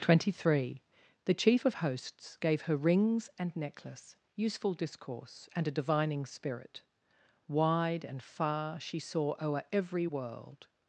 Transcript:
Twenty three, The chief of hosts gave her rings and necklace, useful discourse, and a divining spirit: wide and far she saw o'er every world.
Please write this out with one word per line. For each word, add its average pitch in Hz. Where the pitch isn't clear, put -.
Twenty 170
three, 135
The 185
chief 240
of 254
hosts -
gave 156
her 156
rings 202
and 180
necklace, 143
useful 208
discourse, -
and 156
a 147
divining 151
spirit: -
wide 165
and 131
far 156
she -
saw 151
o'er 147
every 180
world. 127